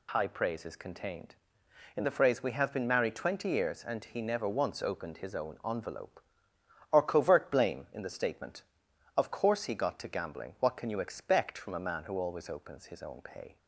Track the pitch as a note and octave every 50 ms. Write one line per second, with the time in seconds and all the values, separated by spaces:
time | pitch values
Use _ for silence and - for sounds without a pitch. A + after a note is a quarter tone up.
0 | _ - - A2+ G#2 F#2+ - - A2+ F2+ E2 D#2+ - E2 - _ - G2+ E2+ -
1 | - G2+ F2 E2 - - - _ _ _ _ _ _ _ _ - - - - -
2 | - C#3+ - - C3+ B2+ A#2+ - - C3 A2+ C3+ C#3 B2+ - C3+ B2 A#2+ B2+ B2
3 | A#2+ A2+ A2 - - E3+ G3+ G3 - G3 D#3+ G#2+ F#2 D#2 D#2+ - - - A#2 G#2+
4 | - - - A#2+ A2 A2 A#2 A#2+ A2+ G2+ G#2 C3+ C#3+ A2 - - - F2+ G2 -
5 | - E2 D#2 - - F#2+ G2 E2+ D#2 D#2 D2+ - - A2+ A#2 A#2 G#2 F2+ C#2+ G1+
6 | G1+ - _ - _ _ _ _ _ _ _ _ _ _ - - - _ - D3+
7 | C#3+ - - D3+ C3+ D#3+ F#3 E3 - - - C3+ A#2 F#2+ C2+ C2+ C#2+ - - G#2+
8 | G2 F#2 - - - F2+ D#2 - - - - - _ _ _ _ _ _ _ _
9 | _ _ _ - C3+ - - - - G3+ G#3 G3+ - - A2+ F#2+ G2 F2 - -
10 | - E2+ - F#2 E2+ D#2+ C#2+ B1+ A#1 C2 E2+ _ - B2 - - - A2+ G#2+ G2
11 | F2+ - - - _ - F#3 E3 - - - - - G#2 F#2 E2+ F#2 F2+ E2+ D#2
12 | D#2 - G2+ F#2+ F2+ F2 F2 F2 E2+ - D#2 D2+ _ - D2 C2+ - - F2 E2+
13 | D#2+ D2+ B1+ C2 - - - G1+ G1+ G1+ - _ _